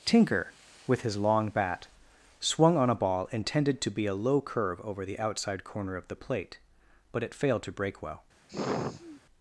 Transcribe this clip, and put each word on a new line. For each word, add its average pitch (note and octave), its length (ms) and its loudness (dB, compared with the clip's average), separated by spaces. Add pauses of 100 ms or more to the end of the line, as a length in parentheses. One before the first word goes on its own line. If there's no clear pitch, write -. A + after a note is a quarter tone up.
Tinker, D3+ 480 4 (360)
with B2+ 160 2
his G#2+ 120 -2
long G#2+ 340 4
bat, F#2+ 380 -2 (520)
swung E3 360 4
on B2+ 140 4
a A#2+ 60 4
ball F#2 320 0
intended C3+ 540 0
to A2 100 -2
be G#2+ 160 -2
a G2 80 0
low C3 260 2
curve G2+ 400 -2
over G2+ 240 -6
the F#2+ 140 -8
outside G2+ 440 -4
corner G2 320 -6
of F2 120 -10
the F#2+ 80 -8
plate, - 440 -6 (520)
but A#2 120 -4
it A2 120 -8
failed A#2+ 280 0
to - 80 -10
break G2 300 -6
well. D#2 220 -10 (1160)